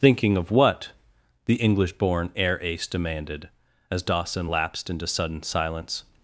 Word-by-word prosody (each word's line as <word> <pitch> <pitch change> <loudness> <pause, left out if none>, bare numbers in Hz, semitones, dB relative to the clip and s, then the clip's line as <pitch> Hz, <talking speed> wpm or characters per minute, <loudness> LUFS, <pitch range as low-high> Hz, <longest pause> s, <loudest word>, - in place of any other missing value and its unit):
"Thinking 125 -7 +7
of 90 -1 -2
what?" 135 +6 +4 0.5
the 115 - +4
English 100 -6 +3
born 90 -3 0
air 95 -2 +2
ace 85 -1 -3
demanded 80 -4 -5 0.4
as 90 -1 -2
Dawson 85 0 -2
lapsed 80 +1 -2
into 85 -3 -5
sudden 80 -1 -2
silence. 80 +1 -3
90 Hz, 145 wpm, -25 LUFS, 80-100 Hz, 0.5 s, Thinking